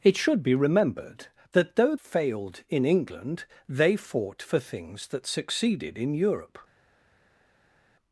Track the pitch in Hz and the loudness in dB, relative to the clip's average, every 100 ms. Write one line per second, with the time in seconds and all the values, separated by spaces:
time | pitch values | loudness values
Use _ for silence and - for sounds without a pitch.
0 | 202 190 - 269 127 127 143 180 143 - | 6 4 2 2 2 2 4 4 2 -2
1 | - - - _ _ 185 170 - 254 302 | -14 -18 -20 _ _ 0 2 2 2 0
2 | - 175 143 107 98 - _ 147 131 185 | -4 -2 -2 -4 -8 -14 _ 0 4 2
3 | - 82 113 170 - - - 135 160 208 | 2 -8 -8 -8 -12 -20 -10 2 2 2
4 | - 131 98 - - 156 - 104 82 104 | -4 -4 -4 -8 -4 -4 -2 -12 -12 -14
5 | - 135 - - - - 233 175 - 117 | -10 -10 -6 -8 -6 -2 -2 -2 -6 -6
6 | 127 147 202 120 80 - - _ _ _ | -4 0 0 -2 -8 -20 -20 _ _ _
7 | _ _ _ _ _ _ _ _ _ _ | _ _ _ _ _ _ _ _ _ _
8 | _ | _